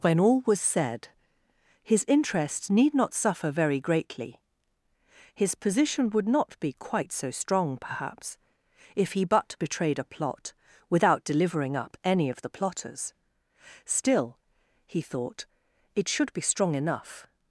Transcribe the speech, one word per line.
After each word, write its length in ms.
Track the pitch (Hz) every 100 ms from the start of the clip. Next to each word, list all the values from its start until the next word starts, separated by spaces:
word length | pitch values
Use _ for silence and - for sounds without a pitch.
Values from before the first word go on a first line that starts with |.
When 180 | 170 165
all 220 | 202 254 247
was 120 | 202
said, 500 | - 180 135 113 - _ _ _ _ _ _ _
his 220 | - 214 -
interests 640 | 285 294 180 147 - -
need 240 | 202 294
not 180 | 277 226
suffer 380 | - 220 170 156
very 280 | 147 156 139
greatly. 640 | 151 160 - - 120 - _ _ _ _ _ _ _ - -
His 180 | - 196
position 560 | - 202 196 302 - 240
would 180 | 214 208
not 320 | 285 - -
be 140 | 151
quite 380 | - - 214 -
so 180 | - 135
strong, 480 | - - 190 160 131
perhaps, 640 | - - 135 - - - _ _ _ _ -
if 180 | - 185
he 120 | 196
but 300 | 190 214 - -
betrayed 400 | 160 - 160 139
a 40 |
plot 500 | 131 - 139 - - _ _ _ _
without 340 | 170 190 156
delivering 520 | - 147 175 165 135 139
up 200 | 113 -
any 280 | 185 190 139
of 100 | 123
the 80 | -
plotters; 640 | - 190 - 127 - - _ _ _ _ _ - -
still, 540 | - - 262 240 120 - _ _ _ _ _
he 140 | 113
thought, 440 | - 131 120 - - _ _ _ _
it 120 | - 185
should 260 | - 294
be 80 | -
strong 320 | - - 185
enough. 540 | 143 160 131 - - - _ _